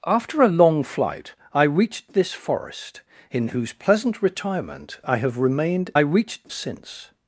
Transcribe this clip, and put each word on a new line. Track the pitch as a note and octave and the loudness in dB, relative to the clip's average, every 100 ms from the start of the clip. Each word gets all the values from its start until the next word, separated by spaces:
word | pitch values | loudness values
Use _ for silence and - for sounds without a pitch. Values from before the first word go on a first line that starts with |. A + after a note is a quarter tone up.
After | - A3 - D#4 | 0 -2 0 2
a | A#3+ | 4
long | E3+ E3+ D#3 | 6 6 6
flight, | C3 - G2+ D2 - - - | -2 -2 -4 -4 -16 -20 -4
I | C#3+ | 2
reached | D3 D3+ A3 - _ | 4 4 0 -2 _
this | G3+ F3 | 0 0
forest, | - - C#3+ - - - - _ - _ | -4 -4 -4 -4 -16 -18 -20 _ -20 _
in | B2+ A#2 | -4 -2
whose | B2 A2+ | -4 -6
pleasant | - - G#3+ A#3+ - | -4 0 2 0 0
retirement | F#3+ - G3+ F#3 F2 G2 - - | -2 -2 -6 -6 -6 -12 -16 -12
I | - A#2+ | -2 0
have | C3 A#2+ | 0 0
remained | C3 C#3 D#3+ F3+ F3+ D3+ | 0 2 0 -2 0 2
reached | D3 F#3 A3+ - _ | 4 2 0 -12 _
since. | - - - - - - _ | -12 -10 -12 -16 -20 -20 _